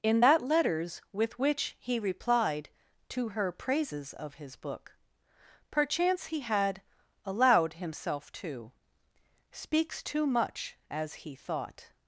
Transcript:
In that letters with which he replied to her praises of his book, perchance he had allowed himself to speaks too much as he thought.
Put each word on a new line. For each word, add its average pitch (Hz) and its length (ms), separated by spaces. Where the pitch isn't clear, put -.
In 226 180
that 262 240
letters 233 580
with 220 260
which 285 400
he 247 200
replied 196 680
to 247 200
her 196 220
praises 214 640
of 147 220
his 135 200
book, - 400
perchance 349 560
he 311 140
had 202 420
allowed 190 500
himself 165 580
to 123 380
speaks - 520
too 302 240
much - 500
as 151 260
he 143 200
thought. 131 560